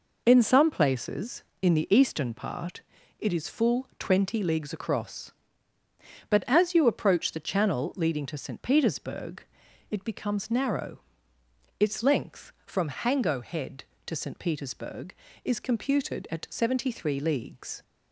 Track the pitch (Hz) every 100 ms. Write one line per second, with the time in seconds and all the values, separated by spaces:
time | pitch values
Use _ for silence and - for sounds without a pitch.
0 | _ _ - 254 220 262 311 - 143 127
1 | - - 226 - _ _ 185 156 - 233
2 | 269 - 123 113 - - 170 - _ _
3 | _ _ 208 170 - - 233 247 - _
4 | - 190 196 220 180 160 147 - - 131
5 | 110 - - _ _ _ _ _ _ _
6 | - - _ 208 220 269 349 330 277 -
7 | 208 180 - 160 - 196 214 127 143 -
8 | 165 151 139 143 - 117 - 294 254 -
9 | - - - 185 - _ _ _ _ 202
10 | - - 208 208 - 240 262 160 - -
11 | _ _ _ _ _ _ _ _ 208 -
12 | 247 196 123 - - _ - - 160 -
13 | 240 277 196 131 117 165 131 135 - _
14 | - 151 147 - 175 151 139 - - -
15 | 175 _ - - - 240 - 233 - 277
16 | - 127 - 165 - - 233 254 269 -
17 | 156 139 151 139 113 127 - - _ _
18 | _